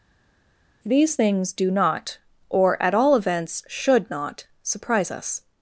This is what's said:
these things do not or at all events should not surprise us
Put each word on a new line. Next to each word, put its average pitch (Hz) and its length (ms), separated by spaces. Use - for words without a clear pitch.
these 285 320
things 196 400
do 185 160
not 185 480
or 185 320
at 180 120
all 269 220
events 175 520
should - 420
not - 360
surprise 208 480
us - 320